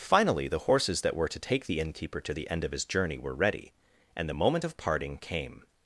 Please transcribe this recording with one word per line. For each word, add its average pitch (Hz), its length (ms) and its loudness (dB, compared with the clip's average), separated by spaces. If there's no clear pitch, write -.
Finally 147 460 4
the 78 120 0
horses 123 420 2
that - 140 0
were 80 140 0
to - 100 -8
take - 280 -2
the 78 120 0
innkeeper 80 400 -4
to 78 140 -6
the 76 180 -6
end 85 140 -2
of 71 80 -4
his 69 120 -6
journey 80 360 0
were 65 140 -6
ready, 92 400 0
and 82 120 -2
the 73 60 -4
moment 131 320 2
of 160 140 -8
parting 73 400 -2
came. 67 460 -8